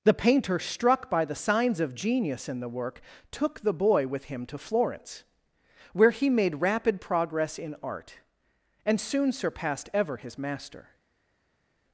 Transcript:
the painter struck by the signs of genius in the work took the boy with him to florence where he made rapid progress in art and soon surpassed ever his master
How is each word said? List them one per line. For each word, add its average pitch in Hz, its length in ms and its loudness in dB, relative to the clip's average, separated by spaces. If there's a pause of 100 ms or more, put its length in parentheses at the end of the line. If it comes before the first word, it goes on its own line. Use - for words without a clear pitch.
the 208 100 6
painter 220 440 2
struck 247 520 0
by 165 160 2
the 143 100 -8
signs 220 440 2
of 147 140 0
genius 180 560 -2
in 127 100 -6
the 123 100 -6
work 123 320 -6 (280)
took 302 300 -4
the 208 140 0
boy 170 340 2
with 131 180 -6
him 123 220 -8
to 143 100 -12
florence - 680 -4 (680)
where 220 180 8
he 277 180 0
made 190 320 2
rapid 208 400 0
progress 156 580 -2
in 151 240 -8
art 104 360 -8 (680)
and 220 140 2
soon 277 320 0
surpassed - 600 -4
ever 170 240 0
his 117 200 -12
master 143 520 -8 (1040)